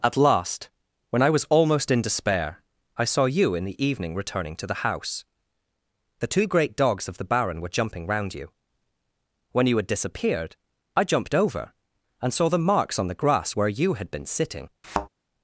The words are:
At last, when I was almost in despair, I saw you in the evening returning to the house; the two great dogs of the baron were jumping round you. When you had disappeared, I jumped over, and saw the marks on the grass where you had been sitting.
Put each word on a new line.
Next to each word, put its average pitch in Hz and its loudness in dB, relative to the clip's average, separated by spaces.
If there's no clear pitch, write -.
At 120 2
last, 131 2
when 120 2
I 139 6
was 151 2
almost 156 4
in 123 4
despair, 90 -2
I 120 0
saw 135 2
you 135 2
in 87 -2
the 98 -4
evening 95 -4
returning 87 -6
to - -10
the 98 -6
house; - -6
the 117 -6
two 208 2
great 160 2
dogs 117 0
of 90 -12
the 92 -8
baron 101 0
were 87 -6
jumping 101 -4
round 101 -2
you. 73 -10
When 127 2
you 120 4
had 104 0
disappeared, 98 -4
I 190 2
jumped 139 0
over, 151 -2
and 123 -2
saw 165 0
the 175 2
marks 170 0
on 95 0
the 90 -6
grass 135 2
where 104 0
you 139 0
had 95 -8
been 73 -8
sitting. - -6